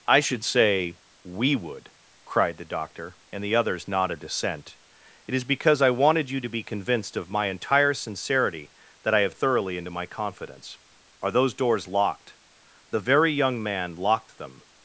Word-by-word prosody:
"I -, -, +8 dB
should 130 Hz, -6 st, -1 dB
say 95 Hz, -6 st, +3 dB, 0.3 s
we 120 Hz, +11 st, +1 dB
would," 85 Hz, -9 st, -12 dB, 0.3 s
cried -, -, +1 dB
the -, -, -11 dB
Doctor, -, -, -8 dB, 0.2 s
and 100 Hz, -, -7 dB
the 105 Hz, +2 st, -2 dB
others 105 Hz, -6 st, 0 dB
nodded 95 Hz, -1 st, -1 dB
assent. -, -, -5 dB, 0.5 s
"It -, -, -8 dB
is 130 Hz, -1 st, 0 dB
because 140 Hz, +2 st, +3 dB
I 135 Hz, -, +7 dB
wanted 145 Hz, +3 st, +3 dB
you 135 Hz, 0 st, -3 dB
to 120 Hz, -, -6 dB
be 115 Hz, -2 st, -5 dB
convinced 110 Hz, +1 st, -3 dB
of 90 Hz, -, -6 dB
my 105 Hz, 0 st, 0 dB
entire 140 Hz, +10 st, +3 dB
sincerity 105 Hz, -, -2 dB, 0.3 s
that 110 Hz, -, +1 dB
I 105 Hz, -, +6 dB
have 100 Hz, -2 st, +1 dB
thoroughly 100 Hz, -9 st, 0 dB
into 90 Hz, 0 st, -8 dB
my 90 Hz, 0 st, -6 dB
confidence. 105 Hz, +1 st, -9 dB, 0.5 s
Are -, -, 0 dB
those 130 Hz, -1 st, +2 dB
doors 115 Hz, -7 st, 0 dB
locked?" 100 Hz, +2 st, -1 dB, 0.6 s
The -, -, 0 dB
Very 150 Hz, +5 st, +4 dB
Young 130 Hz, -6 st, 0 dB
Man 90 Hz, -5 st, -4 dB
locked 105 Hz, +5 st, -1 dB
them. 65 Hz, -, -14 dB
110 Hz, 175 wpm, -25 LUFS, 95-130 Hz, 0.6 s, I